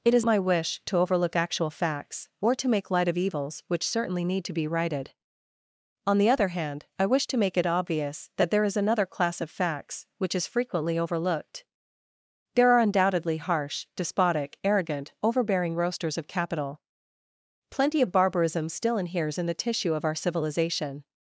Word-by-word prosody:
It 235 +1 +6
is 240 -2 +4
my 225 -3 +4
wish 180 -4 0
to 185 - 0
overlook 180 -1 +2
actual 170 -1 0
facts, 155 -3 -4
or 225 +5 +4
to 260 0 -3
make 200 -5 +1
light 180 -1 +3
of 175 0 +1
evils 155 -6 -3
which 170 -2 0
certainly 180 -7 -1
need 185 +1 -1
to 185 - -5
be 160 -2 -1
righted. 165 -4 -2 0.9
On 200 0 +3
the 205 +2 +5
other 225 -7 +4
hand, 150 -5 -5
I 190 - +4
wish 265 +6 +3
to 255 - -2
make 195 -5 +1
it 175 0 +3
obvious 165 -4 -2
"that 165 - +2
there 210 0 +4
is 200 - -1
another 210 0 +2
class 175 -2 -1
of 170 - -5
facts 165 -4 -4
which 185 -2 -2
is 180 -2 -1
frequently 170 -9 -1
overlooked. 170 - -2 0.9
There 245 0 +7
are 245 - +8
undoubtedly 190 -6 +3
harsh, 155 -2 -2
despotic, 170 -5 0
arrogant, 165 -8 0
overbearing 210 -8 +1
roasters 175 -2 -2
of 160 -2 -5
capital. 160 -5 -4 0.9
Plenty 290 +2 +2
of 250 - +3
barbarism 175 -4 +2
still 230 +8 -1
inheres 175 -4 -2
in 175 - -1
the 170 -1 -2
tissue 225 -8 0
of 155 - -3
our 155 -1 0
civilization. 155 -3 -2
175 Hz, 175 wpm, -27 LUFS, 160-200 Hz, 0.9 s, are